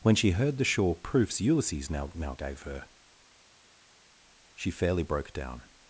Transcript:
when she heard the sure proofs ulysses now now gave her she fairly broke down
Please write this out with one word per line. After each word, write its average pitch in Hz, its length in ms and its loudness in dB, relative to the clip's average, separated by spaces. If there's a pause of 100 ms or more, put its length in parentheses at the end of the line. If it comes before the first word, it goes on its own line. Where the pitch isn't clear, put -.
when 110 140 6
she 107 160 4
heard 131 260 0
the 135 60 0
sure 90 320 2
proofs - 440 0
ulysses 98 520 0
now 71 240 -4
now 76 180 -6
gave 69 300 -8
her 69 260 -10 (1700)
she - 160 -4
fairly 87 320 0
broke 73 280 -4
down 64 300 -10 (260)